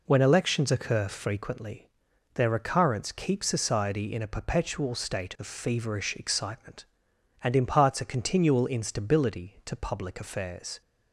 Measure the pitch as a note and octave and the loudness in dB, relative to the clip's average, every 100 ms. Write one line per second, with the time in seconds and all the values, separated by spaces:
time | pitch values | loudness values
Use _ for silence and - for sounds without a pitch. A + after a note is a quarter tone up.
0 | - C#3 C3+ F3 - - C#3 B2+ - A2+ | 4 6 8 6 4 0 2 0 0 0
1 | G2 - - G#2 - - A2 - _ _ | 0 -4 -4 -4 -6 -8 -10 -14 _ _
2 | _ _ _ - A#2 A2+ - F3 E3+ G#2 | _ _ _ 0 2 2 2 4 4 2
3 | - - - G3+ - F3+ - A2+ G2+ G2+ | -6 -8 -4 -2 -2 -2 0 0 0 -2
4 | G#2 A#2 G#2+ - - E3+ - - C#3 A#2+ | -4 -4 -4 -6 0 0 0 -4 -4 -4
5 | - G2+ F#2 - G#2+ - C3 A#2+ A2+ G#2 | -4 -6 -6 -12 -12 -6 -2 -2 -2 -4
6 | - - - - G2 - - - - _ | -4 -6 -4 -4 -4 -10 -16 -20 -20 _
7 | _ _ _ _ B2+ C3 B2 D3+ C#3 - | _ _ _ _ 2 2 4 6 4 2
8 | B2 B2+ - F#3+ E3 B2+ B2+ B2 G#2 - | -4 -4 0 2 4 4 2 -2 -4 -6
9 | G#2 D#3 B2 G2 F#2 - - - - G#2 | 2 2 2 -2 -14 -16 -12 -8 -6 -6
10 | F#2 - - - F#2 F2 - - _ _ | -6 -10 -8 -6 -6 -8 -12 -14 _ _
11 | _ | _